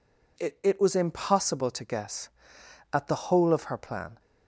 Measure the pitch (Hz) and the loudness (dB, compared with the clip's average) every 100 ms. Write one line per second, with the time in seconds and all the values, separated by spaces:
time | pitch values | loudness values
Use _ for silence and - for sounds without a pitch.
0 | _ _ _ _ 170 _ 196 190 196 185 | _ _ _ _ -8 _ 0 4 2 2
1 | 170 - - 196 - 147 127 - 123 113 | -2 -4 0 2 2 -2 -4 -4 -8 -8
2 | 104 - - _ _ - - - _ - | -8 -14 -14 _ _ -20 -20 -20 _ -4
3 | - 151 - 180 170 160 - 123 - 107 | -2 -4 2 4 4 2 0 -10 -8 -10
4 | 85 110 _ _ | -10 -16 _ _